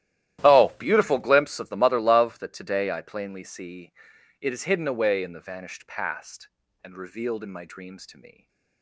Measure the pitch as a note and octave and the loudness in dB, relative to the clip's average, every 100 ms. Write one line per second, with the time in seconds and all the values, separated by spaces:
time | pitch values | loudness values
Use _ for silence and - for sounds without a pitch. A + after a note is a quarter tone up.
0 | _ _ _ _ C#3+ C#3 G#2+ - B2 G#3+ | _ _ _ _ 8 8 6 0 0 2
1 | G3+ C3 A2 C#3 D3 - G#2 G2+ B2+ B2 | 2 -2 4 4 4 -10 -10 0 2 2
2 | A2 A#2 A#2 - - - G2+ G2 G2 E2 | 4 4 4 -4 -14 -14 -4 -4 -2 -6
3 | E2 G#2+ G2+ G2 F2+ - F2+ F2+ E2+ _ | -8 -12 -10 -14 -16 -16 -14 -14 -18 _
4 | - _ _ _ C#3 B2 E3+ F#3 D3+ A#2 | -20 _ _ _ -8 -8 -4 -2 -2 0
5 | G#2+ G2 F2+ E2 F2+ F#2 F2+ - - - | 0 0 -4 -10 -14 -14 -14 -18 -14 -6
6 | F#2 D#2 - - - _ _ _ F#2+ F#2 | -6 -6 -14 -20 -20 _ _ _ -18 -14
7 | F2+ G#2+ A#2+ A2 G2+ F2+ F2 - F#2 F#2+ | -12 -8 -6 -6 -8 -14 -14 -16 -16 -18
8 | - D2 - _ _ _ _ _ | -20 -20 -20 _ _ _ _ _